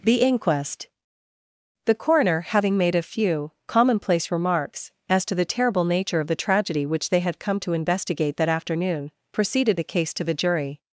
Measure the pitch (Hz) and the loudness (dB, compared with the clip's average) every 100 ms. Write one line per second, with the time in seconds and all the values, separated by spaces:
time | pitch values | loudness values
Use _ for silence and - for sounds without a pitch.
0 | 208 240 262 247 - 143 147 - - _ | 2 4 2 2 0 0 -2 -12 -18 _
1 | _ _ _ _ _ _ _ _ - 220 | _ _ _ _ _ _ _ _ -2 0
2 | - 320 208 165 170 214 202 196 175 175 | 4 4 4 0 0 0 2 2 2 0
3 | 165 - 202 156 147 _ - 226 254 220 | -2 -2 0 0 -4 _ -2 2 4 2
4 | - 170 - 170 180 170 143 - - _ | 2 0 0 -2 0 0 -2 -10 -18 _
5 | - 190 - 180 175 - 247 185 175 175 | 0 0 0 -2 -2 0 0 2 0 0
6 | 190 170 151 160 - 196 208 156 143 160 | 0 -2 -2 -4 0 0 0 -2 -2 -2
7 | - 180 175 160 - 202 - 165 160 185 | 0 0 0 -4 -4 -4 -2 -2 0 -2
8 | - 160 151 - 165 160 - 165 185 156 | -2 -2 -2 0 0 0 -2 -2 -2 -2
9 | 147 _ _ - 208 262 226 175 160 180 | -6 _ _ -4 0 2 2 0 -2 -2
10 | 160 - 165 160 175 170 139 147 _ | -4 -4 -4 -2 0 0 -4 -8 _